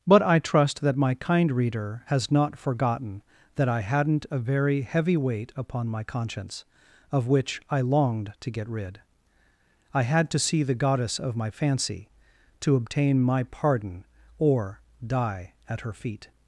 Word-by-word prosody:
But 205 +3 +10
I 170 -4 +5
trust 145 -2 +3
that 140 -2 +2
my 135 -2 +3
kind 170 +5 +2
reader 120 -2 -2
has 135 -7 0
not 145 0 +3
forgotten 120 -6 -2 0.3
that 140 -3 +2
I 120 -1 +1
hadn't 145 +7 +1
a 140 - -2
very 140 +3 +1
heavy 165 - +1
weight 125 -6 -2
upon 120 -2 -5
my 110 -1 -5
conscience, 115 -3 -7 0.5
of 135 -4 0
which 135 0 +1
I 145 -2 +1
longed 125 -6 +1
to 130 - -7
get 115 -1 -7
rid. 105 -3 -8 0.9
I 135 - +2
had 155 +5 +2
to 155 - +1
see 155 +3 +3
the 135 -2 0
goddess 130 -2 +1
of 130 -3 -5
my 110 -1 -3
fancy, 110 -5 -2 0.5
to 140 - +4
obtain 135 +2 +2
my 130 +1 +3
pardon, 115 - -2 0.3
or 120 -9 +1 0.2
die 115 -7 -3
at 115 0 -6
her 115 - -7
feet. 110 0 -10
130 Hz, 165 wpm, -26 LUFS, 115-145 Hz, 0.9 s, But